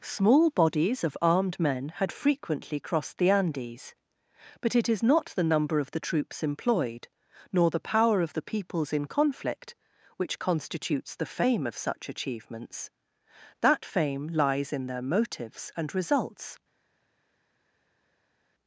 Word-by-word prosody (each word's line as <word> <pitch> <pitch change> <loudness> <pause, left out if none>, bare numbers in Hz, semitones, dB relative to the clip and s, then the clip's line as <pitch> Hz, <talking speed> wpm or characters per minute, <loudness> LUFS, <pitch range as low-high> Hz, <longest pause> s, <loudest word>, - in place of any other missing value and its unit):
Small 265 +12 +5
bodies 175 - +2
of 160 -4 -1
armed 180 +2 +3
men 140 -4 0
had 190 -3 0
frequently 165 - -1
crossed 160 +1 -3
the 180 0 +5
Andes, 145 -10 0 0.7
but 235 -1 -1
it 240 -1 +3
is 225 -3 +1
not 290 +8 +3
the 180 - +1
number 155 -1 +2
of 140 - -7
the 160 - -3
troops 155 -2 -3
employed, 145 - -1 0.4
nor 175 -2 +5
the 165 - -2
power 220 -3 +3
of 165 -2 -1
the 160 - -3
peoples 170 -6 -4
in 145 -1 0
conflict, 300 - -1 0.4
which 185 - -3
constitutes 160 -3 -2
the 160 - -2
fame 240 - +1
of 120 - -6
such - - -5
achievements, 115 -1 -7 0.7
that - - +4
fame 145 0 -1
lies 140 -3 +1
in 135 -3 -3
their 125 -1 -5
motives 150 - -2
and 155 -3 -4
results. 190 +10 -2
165 Hz, 140 wpm, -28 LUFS, 145-200 Hz, 0.7 s, Small